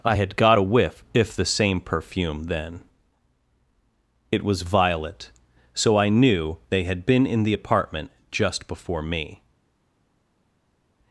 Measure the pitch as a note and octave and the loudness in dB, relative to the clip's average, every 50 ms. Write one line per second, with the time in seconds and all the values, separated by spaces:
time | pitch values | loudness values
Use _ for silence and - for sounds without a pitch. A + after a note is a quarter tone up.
0 | - A2+ G#2+ G2 G2+ F#2+ - - A2+ A2 A2+ G#2+ G2 F#2+ A2 B2 F#2+ D#2 - - | 0 0 0 0 0 -2 0 2 6 6 6 6 4 2 2 2 2 0 -4 -12
1 | - _ - B2 G#2+ - - - F2+ - - - A2 G2+ F#2+ F2+ - - - E2 | -20 _ 0 0 0 2 -2 -4 -4 -2 0 0 0 0 0 -2 -4 -4 -6 -6
2 | - - - F#2+ F2+ E2 D2+ D#2 D#2+ D#2+ F2 D#2+ D#2 D#2+ E2 - - _ _ _ | -6 -6 -4 -4 -4 -4 -4 -8 -6 -6 -6 -6 -6 -10 -14 -18 -20 _ _ _
3 | _ _ _ _ _ _ _ _ _ _ _ _ _ _ _ _ _ _ _ _ | _ _ _ _ _ _ _ _ _ _ _ _ _ _ _ _ _ _ _ _
4 | _ _ _ _ _ _ - G2+ F2 G2+ G2+ F2 F2 F2 G2+ G2 F2+ F2+ F2 D#2+ | _ _ _ _ _ _ -4 -2 0 -2 -2 -2 -4 0 2 4 4 4 0 -4
5 | D#2 E2 E2+ _ - - _ _ _ _ _ _ _ _ _ - - A#2 G#2+ G2+ | -6 -10 -12 _ -20 -20 _ _ _ _ _ _ _ _ _ -2 2 4 4 4
6 | G#2 G#2 G#2 A2+ C3 C3 G2+ E2+ D#2+ D#2 D#2 - _ _ G2 F#2+ F2 F2 F#2 F2+ | 4 4 4 4 4 4 2 0 -2 -6 -8 -10 _ _ -2 -2 -2 -2 -6 -4
7 | F2 - B2+ B2+ C3+ - A2 A2+ G#2+ G#2+ G#2 G2 - - A#2 G2+ - - - D#2 | 0 0 2 2 2 0 0 -2 0 0 -2 -4 -2 -2 0 0 0 -4 -8 -10
8 | D#2 - _ _ _ _ - - G#2+ F#2 - - - - F2 - - - F2 D#2 | -10 -12 _ _ _ _ -4 -2 -2 -2 -2 -6 -12 -12 -14 -12 -8 -8 -6 -6
9 | D2+ D#2+ F2 E2 D2+ C#2 - _ _ _ _ _ _ _ _ _ _ _ _ _ | -4 -4 -4 -6 -6 -8 -14 _ _ _ _ _ _ _ _ _ _ _ _ _
10 | _ _ _ _ _ _ _ _ _ _ _ _ _ _ _ _ _ _ _ _ | _ _ _ _ _ _ _ _ _ _ _ _ _ _ _ _ _ _ _ _
11 | _ _ | _ _